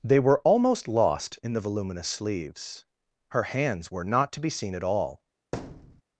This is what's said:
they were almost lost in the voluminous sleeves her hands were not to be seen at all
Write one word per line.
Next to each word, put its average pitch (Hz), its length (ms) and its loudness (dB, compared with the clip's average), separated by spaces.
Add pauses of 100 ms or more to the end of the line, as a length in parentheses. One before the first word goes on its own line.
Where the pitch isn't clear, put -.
they 131 160 6
were 135 220 6
almost 240 460 4
lost 104 560 2
in 117 120 -4
the 110 60 0
voluminous 95 460 -4
sleeves - 800 -6 (460)
her 120 120 0
hands 113 480 -4
were 90 140 -6
not 123 300 0
to 147 60 -12
be 156 100 -4
seen 95 260 -6
at 90 80 -6
all 90 380 -2 (960)